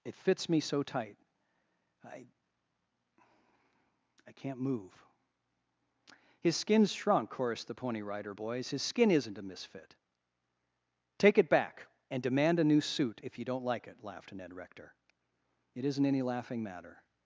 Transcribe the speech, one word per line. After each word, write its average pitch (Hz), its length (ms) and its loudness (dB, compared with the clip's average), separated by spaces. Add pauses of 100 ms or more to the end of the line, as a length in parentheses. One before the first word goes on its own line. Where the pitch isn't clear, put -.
"It - 120 -10
fits - 340 0
me 165 100 6
so 143 240 -2
tight 113 340 -6 (840)
I 123 240 -16 (2000)
I - 60 -20
can't 131 280 -10
move." 123 440 -4 (1400)
"His 165 160 2
skin's 214 360 4
shrunk," 156 380 0
chorused 120 380 -4
the 113 80 -8
Pony 117 260 -4
Rider 104 320 -8
Boys. 110 380 -6
"His 139 140 -4
skin 233 280 4
isn't 117 260 2
a 107 40 -10
misfit." 92 540 -14 (1200)
"Take 208 200 6
it 190 120 4
back 127 380 0 (220)
and 127 140 -4
demand 143 360 2
a 165 40 4
new 151 180 6
suit 120 420 -4
if - 160 -10
you 120 60 -6
don't 127 200 -6
like 120 220 -4
it," 95 180 -18
laughed 98 280 -14
Ned 92 200 -12
Rector. 90 420 -16 (800)
"It 123 100 -6
isn't 139 200 0
any 139 180 2
laughing 123 400 -4
matter. 85 420 -12 (220)